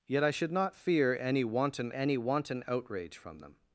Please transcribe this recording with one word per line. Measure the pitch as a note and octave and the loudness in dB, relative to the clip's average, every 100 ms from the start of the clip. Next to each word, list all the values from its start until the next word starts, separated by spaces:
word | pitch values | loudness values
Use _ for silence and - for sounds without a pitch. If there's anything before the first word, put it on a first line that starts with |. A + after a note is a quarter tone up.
| - | 0
Yet | C3+ | 2
I | D3 | 2
should | - E3 | 2 0
not | F3+ F#3+ | 0 0
fear | - - E3 B2+ | -2 2 4 4
any | B2 B2+ C3+ | 2 0 2
wanton | A#2 A#2 C#3 - A#2+ | 2 2 0 -2 -6
any | B2+ C#3 C3+ | -2 0 0
wanton | A#2 C#3+ C#3+ B2+ B2 | 0 -2 -2 -6 -2
outrage | B2 A#2+ G2 E2+ - | -4 -4 -8 -8 -12
from | F2 D#2 | -16 -16
them. | C#2+ C#2+ _ | -18 -20 _